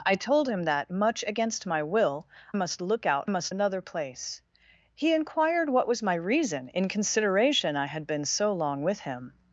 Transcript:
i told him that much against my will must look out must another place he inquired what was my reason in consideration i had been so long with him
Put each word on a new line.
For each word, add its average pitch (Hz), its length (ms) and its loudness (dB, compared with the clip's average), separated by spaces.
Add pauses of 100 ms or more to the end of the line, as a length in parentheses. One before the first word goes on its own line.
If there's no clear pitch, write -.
i 196 100 6
told 269 340 2
him 190 140 0
that 147 260 2
much 208 360 0
against 220 400 -2
my 160 160 0
will 156 440 2 (280)
must 185 260 -2
look 202 260 -2
out 143 240 2
must 185 260 -2
another 190 340 -2
place - 580 -8 (540)
he 320 200 2
inquired 320 540 2
what 254 180 2
was 233 160 0
my 190 120 0
reason 175 560 -2
in 185 180 0
consideration 202 880 2
i 143 100 0
had 151 200 -6
been 147 180 -2
so 208 300 -2
long 147 280 -2
with 196 180 -2
him 123 340 -10 (180)